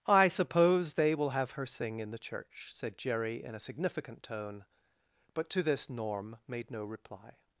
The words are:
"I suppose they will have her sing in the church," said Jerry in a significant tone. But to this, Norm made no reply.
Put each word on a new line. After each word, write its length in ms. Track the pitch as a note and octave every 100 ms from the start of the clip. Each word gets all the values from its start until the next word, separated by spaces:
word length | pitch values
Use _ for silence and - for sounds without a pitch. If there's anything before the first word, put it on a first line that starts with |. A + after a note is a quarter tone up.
| -
"I 200 | G3 F#3+
suppose 640 | - F3+ E3+ E3+ F#3 E3
they 200 | - D#3
will 160 | D#3 C#3+
have 200 | C3 B2+
her 140 | -
sing 340 | C3+ - A2+ A2
in 120 | G#2+
the 80 | A2+
church," 520 | - G#2+ - - -
said 240 | - A#2+ -
Jerry 460 | C3 A2+ A2+ A#2
in 120 | C3
a 40 | A2
significant 640 | - A2+ F3+ - - A#2
tone. 420 | - A2 G#2 G#2 - _ _ _ _ _ _
But 160 | - E3
to 120 | F#3+
this, 260 | D#3 C#3 -
Norm 480 | A#2 A2 G#2 G#2+ A2+ -
made 240 | A#2+ A#2
no 120 | A2
reply. 540 | G#2 A2 - F#2+ A2 _ _ _